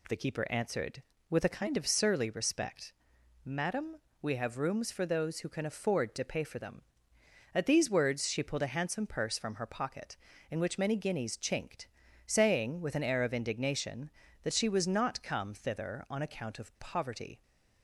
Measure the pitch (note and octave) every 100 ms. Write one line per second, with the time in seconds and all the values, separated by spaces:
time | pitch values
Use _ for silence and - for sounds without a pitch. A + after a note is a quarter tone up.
0 | - A2 C3+ - - A#2 A#2 - - -
1 | - _ _ E3 F#3 - D#4+ B3 - -
2 | G#3+ F3 A2+ A2 A2 - A#2 - - _
3 | _ _ - - C3 C#3 D#3 C4 D#4+ D#4
4 | _ _ D3 B2+ B2 A#2+ D3+ G#3+ A#3 -
5 | F3 E3 D#3 - D#3 - D#3 - G#3+ F#3
6 | A2+ - B2+ D#3+ D3+ A#2+ G#2 - _ _
7 | _ _ - - - F3+ F3+ D#4+ C#4 F#3+
8 | C#3 C#3 - - - D3 C#3 D3 F3+ -
9 | G#3+ - A2 - A2+ G#2+ A#2 - C3+ -
10 | - - - - - D#3 E3+ - G3 A3
11 | F#3+ F3 A2+ - - D3+ D2+ - - _
12 | - - - - G#3+ D#3 A2+ E3+ D#3+ D3
13 | B2+ C3 B2 A#2+ A#2 A2 C3+ C#3 G#2+ G#2
14 | D3 - - - E3+ - A3+ G3 F3 G3
15 | B3 - - C3 G2+ G#2 C3 A2 G2+ A2+
16 | - C#3 D3+ - A2+ G#2+ A2 _ - F3+
17 | B2+ A2+ - - _ _ _ _